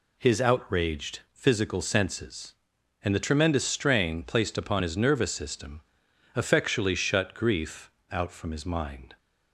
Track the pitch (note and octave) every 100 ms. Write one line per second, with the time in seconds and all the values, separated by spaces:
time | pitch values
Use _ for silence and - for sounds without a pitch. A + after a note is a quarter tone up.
0 | _ _ B2+ G#2+ B2 B2 - F#2 E2+ D2+
1 | - - _ _ C#3 G#2+ G#2+ F#2 - A2+
2 | F#2+ - D2 - - _ _ _ _ _
3 | G#2+ G2 - C#3+ D#3+ C3+ - - C#3+ A#2+
4 | E2+ E2 - A#2 G#2 - - G2+ F2 E2+
5 | B2 C#3+ F#2+ - D2 - C#2 D2+ _ _
6 | _ _ _ - - D#3+ - - F#2+ F2+
7 | - G2 F2+ - A2+ F2+ D#2 - - _
8 | _ F#2 F2 - E2+ D#2 F2+ E2+ D2 C#2
9 | C2 - _ _ _